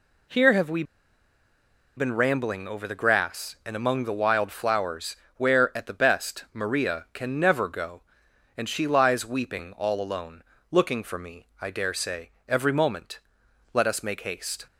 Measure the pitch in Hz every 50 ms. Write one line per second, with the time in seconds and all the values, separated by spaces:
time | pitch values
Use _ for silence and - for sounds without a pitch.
0 | _ _ _ _ _ _ - 247 254 269 214 196 170 147 165 170 156 - _ _
1 | _ _ _ _ _ _ _ _ _ _ _ _ _ _ _ _ _ _ _ 123
2 | 139 127 117 110 123 131 139 135 123 110 101 92 95 95 107 104 104 101 104 -
3 | 110 113 110 101 87 82 - - - - - _ _ 113 110 107 117 127 131 131
4 | 123 113 104 104 107 107 110 110 104 98 - - - 113 110 107 95 87 82 80
5 | - - - _ _ _ _ - 127 127 131 127 127 - _ 117 - - 101 _
6 | 131 131 104 - - - - - - _ _ 107 107 104 127 143 131 92 85 82
7 | - _ _ - 127 123 135 143 165 185 175 123 104 87 - 95 85 82 87 87
8 | _ _ _ _ _ _ _ _ _ _ _ - 117 - - - 156 147 147 139
9 | 131 127 127 120 110 113 123 131 123 - 104 92 85 90 101 - 101 107 104 101
10 | 98 98 98 92 85 82 82 82 _ _ _ _ _ _ 156 175 170 - 135 113
11 | 104 - 92 87 87 87 85 87 - _ _ _ 95 98 95 107 98 95 92 -
12 | - 101 90 85 82 _ _ _ _ - 123 127 131 139 135 151 160 143 123 85
13 | - _ - - _ _ _ _ _ _ _ _ _ _ _ 123 110 110 107 -
14 | - 107 101 - - 101 90 - - - - - - _ _